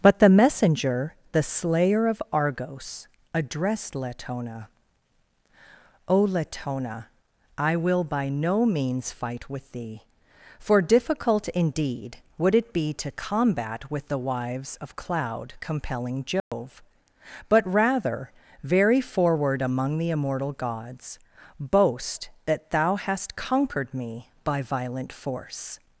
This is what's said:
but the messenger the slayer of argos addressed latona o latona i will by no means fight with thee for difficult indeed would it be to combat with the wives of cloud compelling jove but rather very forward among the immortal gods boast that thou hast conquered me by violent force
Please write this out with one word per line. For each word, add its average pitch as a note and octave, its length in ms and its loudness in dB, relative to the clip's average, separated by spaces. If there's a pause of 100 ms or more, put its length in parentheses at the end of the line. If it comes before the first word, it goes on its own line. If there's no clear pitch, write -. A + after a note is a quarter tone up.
but G3 160 8
the G#3 120 8
messenger D#3+ 840 4 (180)
the D#3 120 2
slayer F#3 640 2
of G#3+ 160 -2 (100)
argos C#3 720 -4 (280)
addressed E3 580 -4
latona B2 760 -8 (1400)
o F#3+ 140 6
latona C3+ 880 -2 (460)
i D3+ 200 0
will F3+ 280 0
by C#3+ 240 -4
no E3 380 0
means C3 460 -2
fight A#2+ 360 -8
with C#3 260 -10
thee A2+ 280 -10 (580)
for G#3 220 4
difficult A3 680 2
indeed C#3 680 -2 (220)
would F#3 160 4
it A3+ 180 2
be D3+ 220 0
to - 160 -8
combat C#3 800 -2
with C#3+ 160 -6
the C#3+ 100 -2
wives B2+ 600 -4
of - 180 -12
cloud B2 640 -6
compelling C3 640 -4
jove C3 580 -6 (680)
but G#3+ 200 4
rather F#3 640 0 (320)
very G3 380 4
forward D3+ 600 2
among C3 380 0
the E3+ 100 0
immortal C#3 440 -2
gods A#2+ 680 -8 (400)
boast D3 680 0 (160)
that - 260 -2
thou E3 240 2
hast - 400 -6
conquered C4 580 -2
me A#2+ 380 -8 (120)
by C#3+ 200 -2
violent B2+ 500 -4
force - 680 -10 (220)